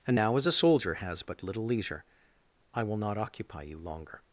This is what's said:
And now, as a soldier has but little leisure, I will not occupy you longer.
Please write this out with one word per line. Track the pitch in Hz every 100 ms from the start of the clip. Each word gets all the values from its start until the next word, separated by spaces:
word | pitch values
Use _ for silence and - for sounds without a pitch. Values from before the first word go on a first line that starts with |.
| -
And |
now, | 120 107 127
as | 151
a |
soldier | - 165 147 92
has | 80 92 82
but | - -
little | 92 107
leisure, | 113 120 95 78 - _ _ _ _ _ _
I | 117
will | 110 107
not | 107 104
occupy | 107 - - 78
you | 73 78
longer. | 82 80 78 - _